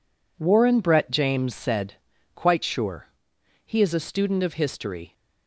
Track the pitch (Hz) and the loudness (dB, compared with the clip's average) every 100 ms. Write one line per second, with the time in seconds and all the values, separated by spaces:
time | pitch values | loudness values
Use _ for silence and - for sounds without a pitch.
0 | _ _ _ _ 160 214 247 247 170 156 | _ _ _ _ 2 4 4 2 4 2
1 | - 143 135 135 127 - - 110 98 _ | 2 -2 0 0 -2 -4 -4 -2 -4 _
2 | _ _ _ - 175 175 - - 104 82 | _ _ _ -2 0 0 -2 -4 -4 -6
3 | - _ _ _ _ _ _ 220 196 165 | -18 _ _ _ _ _ _ 0 2 0
4 | - 202 196 190 180 - 147 - 107 87 | -4 -4 -2 0 -2 -2 -4 -4 -8 -8
5 | 87 _ _ _ | -12 _ _ _